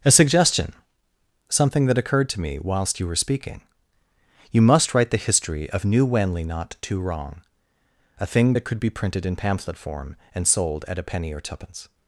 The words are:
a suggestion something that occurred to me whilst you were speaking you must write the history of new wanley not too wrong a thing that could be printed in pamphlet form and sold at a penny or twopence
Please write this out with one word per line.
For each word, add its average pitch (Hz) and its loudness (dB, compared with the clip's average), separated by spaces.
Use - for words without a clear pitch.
a 147 4
suggestion 165 4
something 143 2
that 123 0
occurred 135 0
to 104 -8
me 71 -6
whilst 95 -4
you 92 -4
were 85 -6
speaking - -4
you 117 4
must 127 6
write 120 4
the 113 0
history 78 -2
of 98 -4
new 113 4
wanley 95 0
not 82 -8
too 98 -4
wrong 80 -8
a 101 -2
thing 120 2
that 120 0
could - -6
be 113 -2
printed 92 -4
in 90 -2
pamphlet 95 -4
form 73 -10
and 90 -2
sold 80 -2
at 90 -6
a - -10
penny 82 -6
or 73 -8
twopence - -16